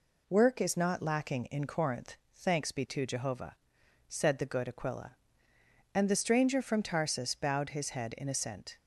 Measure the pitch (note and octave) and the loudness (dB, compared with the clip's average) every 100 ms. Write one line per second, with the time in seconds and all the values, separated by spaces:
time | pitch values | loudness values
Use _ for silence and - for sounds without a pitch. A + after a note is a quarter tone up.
0 | _ _ _ F#3+ B3 B3+ F3+ - F3 F3+ | _ _ _ 6 6 4 0 2 0 0
1 | D#3+ D3+ - C3 - C#3+ C#3+ - D#3 B2 | -2 -2 -2 -4 -2 -4 -2 0 0 0
2 | - - _ - - E3 - - B2+ D3 | -8 -18 _ -4 0 0 0 -4 -4 -2
3 | B2+ A#2+ C3+ B2 - - _ _ _ _ | -2 -2 -4 -4 -8 -14 _ _ _ _
4 | _ - D#3 C3+ C3+ B2+ B2 - C3 A#2 | _ 2 2 2 -2 -2 -4 -4 -6 -6
5 | A#2+ _ _ _ _ _ _ _ _ G3 | -10 _ _ _ _ _ _ _ _ 0
6 | G3+ G3 - A#3 C4 C4 - A3 - E3 | 2 2 4 4 6 2 0 -2 0 -2
7 | D3+ - B2 - C#3+ C#3 C#3+ D3+ C#3 C3 | 0 -2 -4 -2 0 0 -2 -4 -6 -4
8 | A2+ - C#3 C3+ B2+ G2+ - - | -6 -4 -4 -4 -4 -8 -14 -18